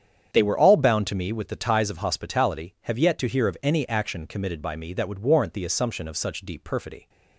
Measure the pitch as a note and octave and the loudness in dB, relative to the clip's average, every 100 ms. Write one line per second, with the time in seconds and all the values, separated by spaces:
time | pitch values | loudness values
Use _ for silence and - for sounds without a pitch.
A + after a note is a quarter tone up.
0 | _ _ _ A#2 G#2 G2+ E3 G3+ B2+ A2 | _ _ _ 2 4 6 6 8 6 2
1 | G#2+ G2 F#2 A2 G2 F#2+ - A2 G#2 E2 | 0 -2 -2 -4 -6 -4 0 2 0 -2
2 | F#2+ - - C3 A#2+ D#2 E2+ _ - A#2 | -4 -4 -4 0 0 0 -10 _ -6 2
3 | E3+ - A#2 B2+ G#2+ E2+ C#3+ D#3+ B2+ A2 | 2 2 -2 2 0 0 0 0 0 -2
4 | - F2 D#2 G#2 F#2+ D#2+ D#2+ D#2 E2 F#2 | -2 -8 -8 -4 -4 -4 -6 -6 -6 -4
5 | F#2+ F#2+ A2+ D#3 F#2+ G#2 F#2 - B2 - | -4 -4 2 2 2 -4 -4 -2 -2 -4
6 | D#2+ D#2+ G2+ E2+ F#2 D#2 - B2+ - - | -8 -6 -6 -6 -10 -10 -6 -6 -6 -16
7 | _ _ _ | _ _ _